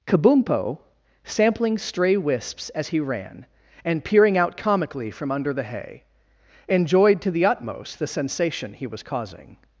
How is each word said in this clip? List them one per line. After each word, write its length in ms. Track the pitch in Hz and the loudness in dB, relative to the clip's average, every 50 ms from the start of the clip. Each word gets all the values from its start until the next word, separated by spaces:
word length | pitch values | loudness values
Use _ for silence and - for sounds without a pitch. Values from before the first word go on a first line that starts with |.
| _ | _
Kabumpo, 720 | - 202 160 147 240 294 269 240 - 143 104 92 101 143 - _ _ _ _ _ _ _ _ _ | 2 0 6 6 6 6 6 4 2 0 -2 -2 -4 -6 -8 _ _ _ _ _ _ _ _ _
sampling 540 | - - - 214 226 220 - 233 226 220 | -6 0 2 2 2 2 0 -2 -2 -2
stray 400 | 208 - - - 175 180 185 196 | -2 -4 -8 -2 0 2 2 2
wisps 520 | 202 160 147 131 117 - - - - - - | 2 2 0 -2 -2 -4 -10 -14 -14 -16 -10
as 200 | - 156 147 - | -8 -8 -6 -2
he 100 | 165 156 | -2 -2
ran 460 | 147 135 127 104 95 98 107 110 123 _ _ _ _ _ _ - _ | -2 -2 -6 -6 -8 -12 -16 -18 -20 _ _ _ _ _ _ -8 _
and 200 | 170 170 160 - | -4 -4 -4 -2
peering 340 | - 214 208 214 214 190 | 4 6 6 6 6 4
out 200 | 180 175 - - | 2 0 0 -2
comically 540 | - - 214 202 190 160 - - 135 117 107 | -4 0 0 0 0 0 -4 -6 -8 -8 -8
from 200 | - - 151 139 | -8 -6 -6 -4
under 220 | 139 143 135 143 135 | -4 -2 -2 -2 -2
the 100 | 135 123 | -4 -6
hay, 400 | 110 120 101 - - - 131 _ _ _ _ _ _ _ _ _ _ _ - _ | -6 -8 -10 -10 -12 -16 -18 _ _ _ _ _ _ _ _ _ _ _ -20 _
enjoyed 540 | - 196 180 180 143 170 185 202 214 202 180 | 0 2 2 4 4 4 6 6 6 4 4
to 100 | - 196 | 0 -2
the 140 | 165 170 175 | 0 2 2
utmost 540 | 202 233 - - 113 - - 107 - - - | 2 2 0 -4 -10 -8 -10 -12 -14 -8 -8
the 80 | 151 | -6
sensation 680 | 143 - 156 139 131 - - 175 165 - - 131 104 110 | -4 -4 -4 -4 -4 -2 -2 -2 -2 -2 -6 -10 -12 -10
he 140 | - 139 | -10 -10
was 160 | 113 113 107 - | -10 -10 -12 -10
causing. 540 | - 143 123 113 95 87 - 71 - 98 _ _ _ _ _ | -6 -6 -6 -6 -8 -12 -18 -20 -20 -20 _ _ _ _ _